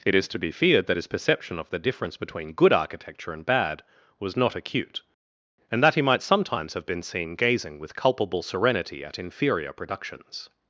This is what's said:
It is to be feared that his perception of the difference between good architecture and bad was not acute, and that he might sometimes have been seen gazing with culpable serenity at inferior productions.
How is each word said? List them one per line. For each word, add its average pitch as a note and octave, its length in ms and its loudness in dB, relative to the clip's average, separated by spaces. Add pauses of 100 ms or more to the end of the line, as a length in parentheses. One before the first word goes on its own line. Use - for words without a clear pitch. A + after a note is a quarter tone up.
It G2 100 4
is F#2+ 160 4
to F2 100 -8
be E2 120 -4
feared D3 360 4
that F2+ 100 2
his E2+ 120 -4
perception - 520 -2
of D#2 120 -8
the F2+ 80 -4
difference F2+ 380 -4
between - 360 -10
good E3+ 200 6
architecture E2 600 -2
and D#2+ 140 -8
bad F#2+ 360 0 (380)
was F#2+ 160 -4
not B2+ 200 2
acute, - 460 -6 (680)
and A2+ 120 2
that D3+ 120 6
he D#3+ 80 2
might C3 200 4
sometimes F3+ 520 0
have F2+ 120 -6
been F2 160 -2
seen E2+ 340 -6
gazing A2 420 0
with D#2 180 -12
culpable G2+ 460 0
serenity F#2 640 0
at D2+ 140 -10
inferior F2+ 540 -2
productions. - 760 -10 (200)